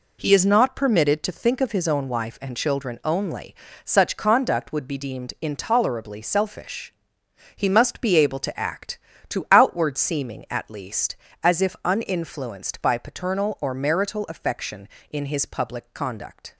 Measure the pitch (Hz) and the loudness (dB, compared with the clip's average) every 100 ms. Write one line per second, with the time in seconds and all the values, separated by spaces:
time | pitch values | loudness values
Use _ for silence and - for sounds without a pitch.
0 | _ _ 196 190 196 202 262 - 269 202 | _ _ 4 4 6 4 4 2 4 4
1 | 143 151 - - 233 254 262 196 165 147 | 4 2 -2 -2 -2 0 -2 0 0 0
2 | 135 120 113 - 131 120 156 139 131 120 | 0 -4 -4 -8 -8 -4 -2 -2 -4 -6
3 | 151 175 202 117 - - - - - 208 | -2 -2 -2 -6 -10 -18 -20 -18 0 2
4 | 180 - 214 247 226 123 - 156 131 139 | 2 0 2 2 2 -2 -2 -6 -4 -6
5 | 139 131 123 - 156 143 - 240 180 117 | -6 -6 -8 -6 -6 -6 0 2 2 -2
6 | 107 104 110 202 214 - - - - _ | -6 -10 -2 0 0 -6 -12 -12 -14 _
7 | _ _ _ _ - - 196 196 254 - | _ _ _ _ -20 -4 2 4 4 0
8 | 226 170 147 135 - - 98 - - - | 4 4 4 0 -6 -6 -8 -8 -16 -16
9 | _ - - 196 - 202 254 175 156 131 | _ -20 -8 -8 6 8 8 4 0 0
10 | - 156 127 110 - 120 - 107 95 - | -4 -4 -4 -10 -6 -8 -6 -12 -8 -6
11 | - - _ _ 175 170 185 - 170 202 | -6 -8 _ _ 2 2 -2 -2 -2 -2
12 | - 175 165 - 127 98 - - 139 120 | -2 -4 -4 -8 -8 -8 -10 -2 0 0
13 | - - 185 190 208 - 139 131 143 170 | -4 -8 -4 -2 -2 -2 -4 -2 0 0
14 | 196 214 208 165 135 123 - 98 101 - | 0 -4 -6 -4 -6 -4 -8 -10 -16 -20
15 | _ 147 143 143 - - 123 123 _ - | _ -6 -4 -4 -4 -4 -4 -6 _ -6
16 | 139 110 60 _ - | -6 -6 -12 _ -20